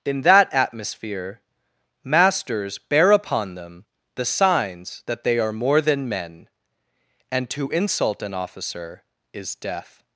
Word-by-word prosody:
In 140 -1 -3
that 190 +6 +7
atmosphere 110 -6 -3 0.6
masters 130 - +2
bear 160 +7 +4
upon 110 - +1
them 85 +1 -15 0.3
the 125 - -4
signs 120 - 0
that 120 0 -6
they 120 - +1
are 110 -2 -1
more 130 +7 +2
than 145 -4 0
men; 85 -5 -7 0.8
and 130 -1 -2
to 140 -1 -4
insult 170 - -1
an 100 - -7
officer 90 -2 -8 0.3
is - - -7
death. - - -10
120 Hz, 130 wpm, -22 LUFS, 100-150 Hz, 0.8 s, that